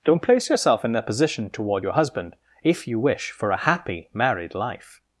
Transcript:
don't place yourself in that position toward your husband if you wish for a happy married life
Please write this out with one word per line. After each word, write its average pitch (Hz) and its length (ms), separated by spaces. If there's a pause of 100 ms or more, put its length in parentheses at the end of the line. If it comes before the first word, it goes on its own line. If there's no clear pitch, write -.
don't 160 180
place 247 280
yourself 151 340
in 117 100
that 113 160
position 113 440
toward 101 340
your 95 100
husband 90 440 (260)
if 170 240
you 117 140
wish 131 300
for - 200
a 95 60
happy 101 560
married 104 420
life - 460 (200)